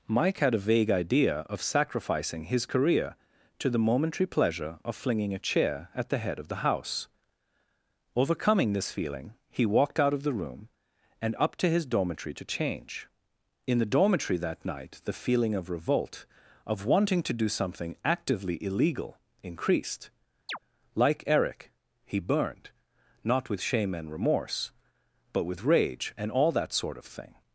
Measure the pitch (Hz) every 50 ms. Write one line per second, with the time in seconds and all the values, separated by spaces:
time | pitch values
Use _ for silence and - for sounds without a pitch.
0 | _ - 110 117 151 190 190 - 156 131 117 104 98 104 113 117 110 104 101 92
1 | 87 87 123 147 139 92 76 76 80 - 104 - - - - 147 147 - - 113
2 | - - 87 76 76 - - 80 80 85 120 123 - - - 127 135 170 170 107
3 | 73 69 - _ _ _ _ _ _ _ _ _ - 135 120 117 110 110 117 131
4 | 156 165 - - 185 180 - 165 120 87 80 87 78 78 82 82 _ 113 113 -
5 | - 131 117 107 104 101 98 95 - - - 170 135 82 71 69 85 - _ 127
6 | 123 - 143 120 110 104 78 - 76 - - 98 123 147 110 69 - - - -
7 | - _ _ _ _ _ _ _ _ _ _ _ _ _ _ _ _ _ _ _
8 | _ _ _ 120 135 143 165 - - 208 220 202 139 104 101 101 - - - -
9 | 82 73 71 67 69 98 113 _ _ _ - - 117 104 104 120 139 - - -
10 | 143 143 143 139 139 147 127 104 85 69 64 69 107 - _ _ _ _ _ _
11 | _ _ _ _ 113 113 110 - 143 160 - - - 170 165 170 156 131 120 104
12 | 92 87 82 - - 78 76 - - - - - 160 139 90 58 58 - - -
13 | - _ _ _ _ _ _ _ _ _ _ _ _ - 123 120 113 104 117 143
14 | 185 214 202 156 - - 98 85 82 80 80 _ - 90 76 69 67 - - -
15 | _ - 98 - - - 123 120 117 110 107 95 87 90 87 82 82 110 143 117
16 | 69 - - - - _ _ - _ - - _ _ - 110 98 98 110 151 196
17 | 214 202 190 180 - - 123 113 113 104 - - 98 90 90 - 87 85 82 _
18 | - - 170 - _ - 120 95 98 87 87 - 85 98 95 104 143 175 143 -
19 | 69 50 - _ _ _ _ _ - 92 85 82 - - 190 - - - - -
20 | - - _ _ _ _ _ _ _ - - - _ _ _ _ _ _ _ 107
21 | 117 143 151 - - - 151 143 98 69 - _ - - _ _ _ _ _ _
22 | _ _ - 98 85 90 135 156 127 80 60 - - - _ _ _ _ _ _
23 | _ _ _ _ _ 110 123 131 - - 107 95 - - - 113 107 98 92 82
24 | 80 78 76 82 104 147 156 98 65 - - - - - _ _ _ _ _ _
25 | _ _ _ _ _ _ - 101 85 87 90 82 104 135 170 151 92 71 64 -
26 | - - - - 107 110 92 131 143 165 143 110 82 - - - - 82 65 62
27 | - - - - - - - _ _ _